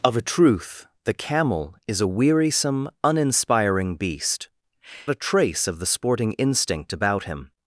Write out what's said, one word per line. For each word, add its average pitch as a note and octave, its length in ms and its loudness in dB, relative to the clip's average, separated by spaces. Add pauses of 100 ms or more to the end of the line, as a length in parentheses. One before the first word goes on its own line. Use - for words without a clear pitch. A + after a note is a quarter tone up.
Of A#2+ 140 2
a A#2 40 0
truth, - 640 0 (160)
the A2 100 -2
camel G#2+ 640 -2 (120)
is G2+ 140 -2
a G#2 60 2
wearisome, C#3+ 840 0 (140)
uninspiring A2 960 2
beast. E2 520 -4 (600)
A C#3 60 0
trace - 520 0
of E2 120 -6
the F2+ 60 -4
sporting A#2 480 0
instinct B2+ 580 -2
about G2+ 320 0
him. C#2+ 280 -10 (140)